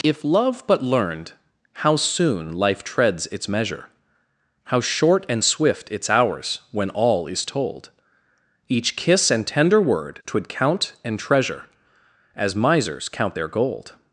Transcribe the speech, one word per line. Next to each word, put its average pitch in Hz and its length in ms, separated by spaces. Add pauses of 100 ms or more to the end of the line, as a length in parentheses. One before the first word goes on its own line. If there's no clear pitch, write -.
If 151 200
love 233 420
but 190 160
learned 98 520 (400)
how 156 220
soon 110 580
life 98 300
treads 101 440
its - 200
measure, 101 400 (800)
How 123 160
short 175 480
and 113 140
swift - 480
its 104 180
hours 107 520 (100)
when 101 180
all 104 380
is 90 180
told, - 460 (760)
Each 120 280
kiss - 340
and 110 160
tender 175 340
word 87 460
'twould - 240
count - 440 (100)
and 110 160
treasure, 123 460 (680)
As 98 200
misers 107 540
count 101 280
their 80 140
gold. 107 460 (180)